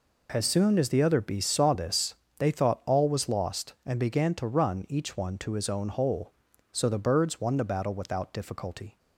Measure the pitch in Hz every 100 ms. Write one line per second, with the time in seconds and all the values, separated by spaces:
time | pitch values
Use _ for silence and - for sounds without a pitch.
0 | _ _ - 117 107 175 208 202 135 131
1 | 160 151 104 101 - - 147 104 82 -
2 | - - _ _ 147 - 127 - - 135
3 | 147 143 - 107 92 - - _ - 120
4 | 120 147 160 170 117 139 139 92 - 143
5 | - - 92 98 - 107 101 101 104 101
6 | 131 90 - _ _ _ _ - 123 107
7 | 113 143 165 - 113 135 110 95 98 98
8 | 95 95 92 - - - 92 - 101 _
9 | _